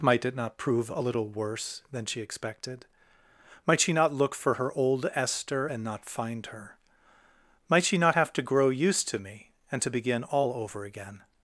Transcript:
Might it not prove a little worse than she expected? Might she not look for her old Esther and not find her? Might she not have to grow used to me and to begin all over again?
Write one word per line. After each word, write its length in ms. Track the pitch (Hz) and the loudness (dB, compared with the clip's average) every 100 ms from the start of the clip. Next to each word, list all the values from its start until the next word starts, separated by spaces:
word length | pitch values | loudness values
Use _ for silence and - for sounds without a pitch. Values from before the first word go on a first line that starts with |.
Might 220 | 143 120 | 4 4
it 100 | 127 | 2
not 220 | 131 117 - | -4 -6 -4
prove 320 | - 120 113 | 0 0 0
a 120 | 165 | -2
little 280 | 123 117 107 | -2 -2 -4
worse 540 | 104 107 110 - - _ | -4 -6 -6 -10 -12 _
than 140 | 127 | -8
she 160 | 110 120 | -6 -8
expected? 640 | 107 - 117 107 - 123 - _ _ _ _ _ - - - | -8 -8 -10 -8 -12 -12 -18 _ _ _ _ _ -20 -4 2
Might 140 | 165 | 4
she 120 | - | 4
not 200 | 160 156 | 4 2
look 200 | 139 139 | 4 0
for 220 | - 143 | 2 0
her 180 | 117 131 | 0 -2
old 360 | 143 131 131 143 | 0 2 2 0
Esther 520 | - 127 - - 135 143 | 0 -2 -4 -4 -4 -2
and 180 | 120 | -4
not 220 | 110 104 - | -6 -8 -8
find 400 | - 113 117 107 | -6 -6 -6 -10
her? 300 | 113 101 - _ _ _ _ _ _ _ _ _ | -16 -18 -20 _ _ _ _ _ _ _ _ _
Might 180 | 165 175 | 4 4
she 120 | 185 | 4
not 180 | 170 | 4
have 180 | 165 151 | 6 2
to 80 | - | 0
grow 280 | 123 135 135 | 2 4 4
used 380 | 131 180 190 - | 4 2 2 -2
to 100 | 104 | -6
me 300 | 95 104 - _ _ | -8 -18 -20 _ _
and 100 | 131 | -4
to 80 | 135 | -2
begin 340 | 123 120 120 | -2 0 -2
all 300 | 131 143 135 | 0 0 0
over 300 | 127 107 104 | -2 -8 -8
again? 380 | 101 101 101 98 _ _ | -12 -12 -14 -16 _ _